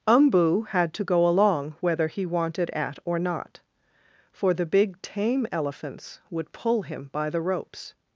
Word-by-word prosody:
Umboo 220 - +6
had 175 -5 +1
to 210 - -2
go 175 -3 +3
along 170 -5 +3
whether 170 -3 +1
he 190 +4 -4
wanted 170 0 -2
at 150 -2 -4
or 175 -1 -1
not, 175 0 -4 0.7
for 190 -2 +1
the 175 0 -2
big, 195 +2 +2
tame 230 +5 -1
elephants 145 -2 -6
would 165 -2 -5
pull 230 -1 0
him 155 -6 -10
by 150 +1 -2
the 165 +2 -2
ropes. 185 +2 -5
175 Hz, 160 wpm, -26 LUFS, 160-195 Hz, 0.7 s, Umboo